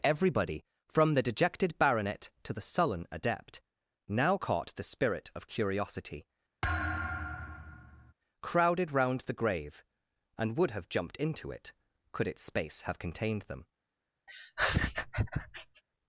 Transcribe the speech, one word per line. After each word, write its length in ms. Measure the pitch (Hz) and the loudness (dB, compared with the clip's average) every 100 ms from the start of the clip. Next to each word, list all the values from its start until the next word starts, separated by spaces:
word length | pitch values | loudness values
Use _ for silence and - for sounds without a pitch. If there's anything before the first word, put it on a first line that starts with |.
Everybody, 600 | 135 151 185 117 85 78 _ _ _ | 2 4 4 4 0 -4 _ _ _
from 240 | - 156 | 4 6
the 80 | 143 | 6
dejected 560 | 120 110 175 - 185 - | 2 2 0 2 -2 4
Baronet 540 | 147 117 101 - - _ | 4 4 0 -4 -12 _
to 120 | - | -8
the 140 | 107 - | -6 -2
sullen 380 | - 165 90 85 | 2 2 0 -6
adept, 500 | 82 120 107 - - _ _ _ _ - | -2 -2 -2 -6 -16 _ _ _ _ -2
now 280 | 104 151 | 2 2
caught 400 | 196 - 90 - - | 2 2 0 0 -8
the 80 | |
spirit 440 | - - 127 90 - | -8 0 0 0 -6
of 140 | - - | -14 -8
curiosity, 800 | - 101 98 101 - - 76 - _ _ _ - 80 78 - - - - - - - - - - - - _ _ _ | -2 0 0 -2 -6 -8 -10 -14 _ _ _ -2 0 -2 -4 -4 -6 -8 -8 -12 -14 -16 -18 -20 -20 -20 _ _ _
crowded 480 | - 170 175 175 170 | 0 4 4 4 2
round 300 | 139 127 127 | 2 2 2
the 180 | - 127 | -4 0
grave, 460 | 113 87 73 - _ _ _ _ _ - | 2 0 -4 -14 _ _ _ _ _ -2
and 220 | 110 120 | -2 2
would 140 | 160 | 0
have 160 | 107 - | 0 -2
jumped 280 | 110 82 - | -2 -2 -4
into 340 | 156 - 69 | -4 -4 -8
it, 200 | 58 - _ _ _ _ | -10 -14 _ _ _ _
could 160 | - 107 | -2 -2
its 160 | - | 0
space 400 | - - 78 - | -2 -2 -2 -2
have 160 | - 87 | -4 -4
contained 440 | 90 - 110 107 | -6 -2 -2 -2
them. 240 | - 67 - _ _ _ _ _ - - - - - - - - - - - - - - - - _ _ | -6 -12 -12 _ _ _ _ _ -20 -20 -14 -2 2 2 0 -4 -4 0 0 -2 -6 -16 -18 -20 _ _